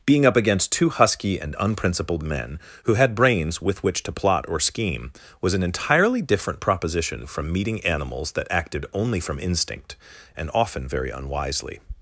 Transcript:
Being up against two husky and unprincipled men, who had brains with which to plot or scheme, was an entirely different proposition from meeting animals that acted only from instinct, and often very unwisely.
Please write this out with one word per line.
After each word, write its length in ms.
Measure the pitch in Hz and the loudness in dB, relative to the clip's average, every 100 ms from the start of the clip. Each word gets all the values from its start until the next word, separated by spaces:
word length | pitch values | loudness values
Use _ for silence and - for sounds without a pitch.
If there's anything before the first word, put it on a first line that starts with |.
Being 200 | - 143 | 4 6
up 100 | 135 | 6
against 360 | 117 107 98 - | 6 4 2 0
two 180 | - 165 | 2 2
husky 500 | - 110 - 101 90 | 6 4 4 -2 -2
and 160 | 76 - | -4 -2
unprincipled 640 | 98 104 95 87 - 85 | -2 0 -2 -2 -2 -4
men, 360 | 76 71 58 78 - - | -2 -4 -6 -10 -14 -6
who 100 | - | 0
had 220 | 110 131 | 4 4
brains 460 | 107 127 104 80 80 | 4 4 4 0 -2
with 220 | 92 95 | -2 0
which 180 | 98 87 | -2 -2
to 80 | - | -8
plot 340 | - 98 87 - | -2 0 0 0
or 120 | 80 | -2
scheme, 520 | - - 104 62 64 - - - | -2 -2 -4 -4 -10 -14 -20 -4
was 120 | 95 | 0
an 80 | 95 | 2
entirely 600 | 87 - - 151 208 254 | 0 -2 2 4 4 2
different 400 | 156 101 - 67 | 0 0 0 -2
proposition 680 | - 92 85 85 78 58 57 | 0 0 0 -2 -2 -6 -8
from 240 | - 73 | -6 -2
meeting 320 | 90 101 110 | -2 -2 -2
animals 460 | 90 78 69 64 76 | -2 -2 -4 -6 -4
that 160 | - - | -6 -2
acted 360 | 90 - 76 71 | -4 -2 -8 -4
only 260 | 98 117 98 | -2 -2 -2
from 220 | 80 71 | -4 -4
instinct, 560 | 90 85 - - - - - - - - | -2 -2 -2 -8 -14 -20 -20 -20 -18 -10
and 160 | 78 | -2
often 340 | 113 117 - 65 | 0 0 -2 -4
very 220 | 67 65 | -4 -4
unwisely. 720 | 60 67 71 69 65 - - - - | -6 -6 -4 -2 -4 -8 -14 -14 -14